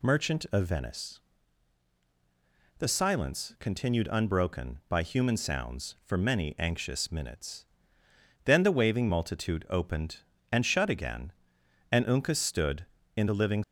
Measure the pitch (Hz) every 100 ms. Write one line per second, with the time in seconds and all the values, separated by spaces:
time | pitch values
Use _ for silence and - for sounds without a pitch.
0 | 123 147 - 160 - 101 90 82 60 -
1 | - - _ _ _ _ _ _ _ _
2 | _ _ _ _ _ _ _ _ 160 -
3 | 226 165 69 - - - 107 95 127 120
4 | 110 110 110 92 90 - 62 62 _ 85
5 | 82 131 127 110 - 69 60 64 - -
6 | _ 92 107 117 76 - 82 82 - 65
7 | - 80 65 - - - _ _ _ _
8 | _ _ _ _ - 156 196 156 110 110
9 | 117 85 82 87 - 82 - 92 87 78
10 | 80 - _ _ _ 117 120 - 208 -
11 | 64 58 62 _ _ _ _ _ _ 120
12 | 117 131 139 151 - - 76 73 - _
13 | _ - 107 101 107 104 104